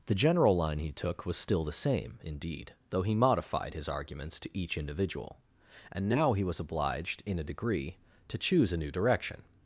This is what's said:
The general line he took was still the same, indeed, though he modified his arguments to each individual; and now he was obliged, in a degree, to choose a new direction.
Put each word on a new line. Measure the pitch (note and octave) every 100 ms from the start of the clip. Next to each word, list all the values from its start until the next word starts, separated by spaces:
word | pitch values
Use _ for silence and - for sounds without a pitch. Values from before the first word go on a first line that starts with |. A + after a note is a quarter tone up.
| -
The |
general | F#2+ C#3+ F3 B2+
line | F2+ D#2+ D2+
he | D2+
took | C#2 F2 E2+
was | F2+ E2+
still | - E2+
the | D#2+
same, | - C#3+ A2 - -
indeed, | - D2 E2 D2+ - - _
though | F#2
he | F#2
modified | A2 C3 A#2 - - -
his | - D2+
arguments | C#2+ D2 C#2+ D#2 -
to | - -
each | E2+ -
individual; | D2 D2 F#2+ - - - _ _ - - -
and | F#2 G2
now | B2+ D#3
he | G2+
was | F#2 E2
obliged, | D#2+ E2 C#2+ C2 F2+ -
in | - F2
a |
degree, | D2+ - A2+ F#2 C#2 - - - -
to | -
choose | - F3+ G2+
a | F2
new | D2
direction. | F2+ A2+ A#2 - - - -